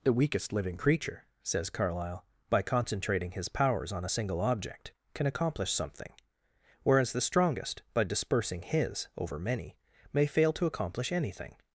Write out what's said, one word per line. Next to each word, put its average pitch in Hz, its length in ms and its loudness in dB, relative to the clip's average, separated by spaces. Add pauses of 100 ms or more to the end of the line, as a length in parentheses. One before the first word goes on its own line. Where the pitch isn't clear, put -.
"The 131 100 4
weakest 120 380 0
living 92 260 -2
creature," - 480 0 (180)
says - 260 -2
Carlyle, 87 560 -2 (240)
"by 101 140 2
concentrating 98 720 0
his 90 160 -6
powers 110 420 0
on 92 120 -4
a 90 60 -4
single 92 320 -2
object, 107 540 -2 (200)
can 143 120 -2
accomplish 143 480 -2
something; - 400 -6 (720)
whereas 135 280 6
the 123 80 0
strongest, 160 640 0 (120)
by 110 120 4
dispersing 101 560 0
his - 560 -2
over 76 200 -4
many, 101 380 -4 (380)
may 147 120 4
fail 156 280 4
to 175 120 0
accomplish 123 460 -2
anything. 131 460 -4 (220)